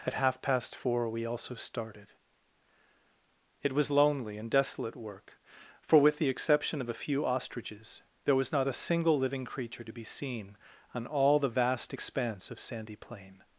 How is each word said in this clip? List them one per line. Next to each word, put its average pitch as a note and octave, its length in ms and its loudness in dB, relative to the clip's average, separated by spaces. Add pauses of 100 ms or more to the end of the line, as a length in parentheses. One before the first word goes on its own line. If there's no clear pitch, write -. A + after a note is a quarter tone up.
At - 100 -2
half C3 260 0
past B2+ 340 0
four A#2+ 340 0
we A2+ 160 -4
also A#2 300 -6
started. G#2+ 580 -10 (1500)
It C3+ 120 0
was C#3+ 180 2
lonely C#3+ 460 2
and A2+ 120 -6
desolate C3 460 0
work, G#2+ 440 -12 (420)
for - 180 6
with D3 180 6
the C#3+ 120 2
exception D3 520 0
of A#2+ 80 -4
a A#2 40 -4
few C#3+ 320 -2
ostriches A#2 760 -4 (240)
there C3+ 100 4
was C3 160 0
not C3+ 160 2
a C3 60 0
single E3 440 2
living C3 280 -2
creature A#2+ 380 -8
to A2 100 -10
be A#2 100 -10
seen A2 540 -6 (360)
on A#2+ 140 -4
all C#3+ 320 4
the C3+ 100 2
vast B2 440 0
expanse A#2+ 600 -4
of A2+ 80 -10
sandy A2 360 -6
plain. G2 480 -16 (160)